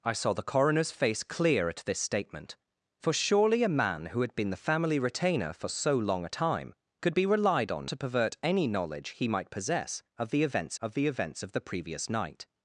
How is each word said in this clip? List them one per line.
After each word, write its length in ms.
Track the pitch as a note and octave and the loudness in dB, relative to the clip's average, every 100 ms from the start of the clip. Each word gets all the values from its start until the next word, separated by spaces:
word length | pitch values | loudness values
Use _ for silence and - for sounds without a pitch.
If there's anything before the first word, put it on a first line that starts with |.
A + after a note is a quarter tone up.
I 100 | A#2 | -2
saw 200 | A2+ A#2 | 0 0
the 80 | G2+ | -2
coroner's 500 | - C3+ D3 D#3 D#3+ | 0 4 4 4 0
face 320 | - A#2+ A2 | 0 0 0
clear 460 | - - E3+ A#2+ E2+ | -6 0 2 4 2
at 140 | - | -2
this 140 | - F#2+ | -4 -4
statement, 560 | - G#2+ - D2+ D#2 - _ _ _ _ | -2 -2 -4 -12 -14 -20 _ _ _ _
for 140 | E3 | -2
surely 500 | D3+ - G3+ G#3+ A#3 | 0 2 4 4 4
a 60 | A3+ | 2
man 380 | C#3+ G#2+ D#2+ E2 | 2 2 -2 -4
who 140 | A#2 | -2
had 140 | A#2+ | -2
been 140 | - G2+ | 0 -2
the 60 | |
family 440 | F#2 - D#3 E3 D3 | -2 0 0 2 0
retainer 540 | B2 - F3+ D#3 D#2+ | 0 0 0 0 -2
for 140 | - F#2+ | -6 -8
so 280 | - D3+ | -2 0
long 300 | C3+ G2+ F#2 | 2 2 -2
a 40 | E2+ | -4
time 480 | - E3 G#2+ B1+ - _ _ | -2 -2 -2 -6 -16 _ _
could 140 | F3 | 0
be 120 | E3+ F#3+ | 2 2
relied 440 | G#3+ G#3 D#3+ G#2+ | 4 4 2 0
on 200 | D#2+ C#2 | -2 -4
to 100 | C#3+ | -6
pervert 400 | C3 B2 A2 - | -2 2 2 0
any 240 | D#3 F#3+ C#3 | 0 2 2
knowledge 440 | G#2 E2+ D2+ - | 0 -2 -6 -10
he 160 | - A#2+ | -4 0
might 240 | G2+ F#2 | 0 -2
possess 520 | G#2 G2+ D#3+ - - _ - | -6 -2 -2 -4 -10 _ -8
of 120 | A2+ | -2
the 120 | D3 | 0
events 360 | D3+ A2+ E2 - | 2 0 -4 -6
of 120 | A2 | -4
the 120 | C#3 D3 | 0 0
events 380 | B2+ E2+ - | 0 -4 -6
of 100 | G2 | -6
the 80 | B2+ | -6
previous 480 | - F#2 D#2+ D2+ - | -4 -6 -4 -8 -2
night. 380 | A2 E2+ - - _ | -2 -4 -8 -20 _